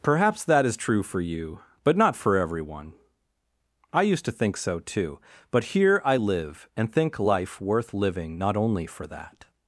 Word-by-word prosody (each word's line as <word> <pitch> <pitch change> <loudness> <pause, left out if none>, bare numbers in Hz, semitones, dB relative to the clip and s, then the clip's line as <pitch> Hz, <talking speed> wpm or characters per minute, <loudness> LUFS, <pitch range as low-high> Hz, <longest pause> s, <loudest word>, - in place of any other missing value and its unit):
"Perhaps 210 +9 +3
that 145 -5 +5
is 120 -3 0
true 110 -3 0
for 95 -2 -4
you, 80 -2 -7 0.2
but - - +5
not - - +5
for 100 - +1
everyone. 80 -4 -4 1.0
I 170 - +4
used 185 -4 +1
to 120 - -2
think 110 -5 -2
so 85 - -3
too, - - -5 0.3
but 120 +8 0
here 195 +1 +5
I 135 -1 +4
live 90 - -3
and 110 0 -2
think 160 -3 0
life 100 -2 0
worth 110 +4 -2
living 90 -4 -3
not 100 +2 -1
only 105 -6 0
for - - -12
that." - - -16
105 Hz, 180 wpm, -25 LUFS, 85-130 Hz, 1.0 s, that